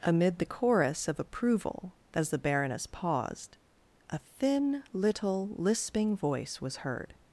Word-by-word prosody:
Amid 175 Hz, +1 st, +4 dB
the 170 Hz, -, 0 dB
chorus 190 Hz, -, +3 dB
of 160 Hz, 0 st, -2 dB
approval, 220 Hz, -6 st, -1 dB, 0.2 s
as 160 Hz, -1 st, 0 dB
the 150 Hz, -, 0 dB
Baroness 140 Hz, -2 st, 0 dB
paused, -, -, -3 dB, 0.5 s
a 155 Hz, -, -5 dB
thin 280 Hz, -, 0 dB
little 195 Hz, 0 st, 0 dB
lisping 215 Hz, +2 st, +2 dB
voice 145 Hz, -8 st, -2 dB
was 130 Hz, +1 st, -5 dB
heard. -, -, -6 dB
190 Hz, 130 wpm, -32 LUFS, 155-215 Hz, 0.5 s, Amid